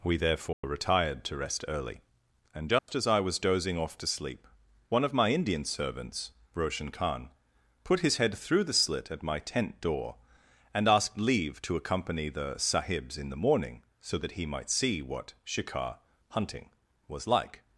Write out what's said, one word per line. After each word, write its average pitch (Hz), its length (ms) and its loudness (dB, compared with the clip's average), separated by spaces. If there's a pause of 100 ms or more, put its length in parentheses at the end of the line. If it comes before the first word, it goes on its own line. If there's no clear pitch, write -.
We 87 140 2
therefore 80 500 0
retired 73 580 0
to 73 120 -6
rest 69 300 -4
early, 65 340 -4 (540)
and 78 140 -6
just 120 260 2
as 123 100 0
I 110 140 6
was 92 180 0
dozing 92 400 2
off 80 220 -4
to 82 80 -4
sleep, 69 400 -6 (420)
one 120 140 4
of 135 100 -2
my 117 160 4
Indian 113 340 0
servants, 64 680 -6 (240)
Roshan 78 340 -2
Khan, 67 400 -4 (540)
put 180 160 2
his 165 180 2
head 117 220 2
through 196 260 2
the 151 100 -2
slit - 380 0
at 78 120 -6
my 78 160 0
tent - 420 -2
door 65 340 0 (580)
and 104 140 4
asked 107 320 6
leave 104 440 2
to 87 140 0
accompany 80 520 0
the 71 260 -4
"Sahibs" 73 640 -2
in 69 100 -6
the 67 80 -6
morning 80 460 2 (180)
so - 180 -4
that 82 140 -6
he 85 120 -4
might 71 260 -4
see 101 320 2
what 64 300 -6 (100)
shikar - 560 -4 (300)
(hunting) - 400 -4 (400)
was 73 180 -8
like. - 360 0 (140)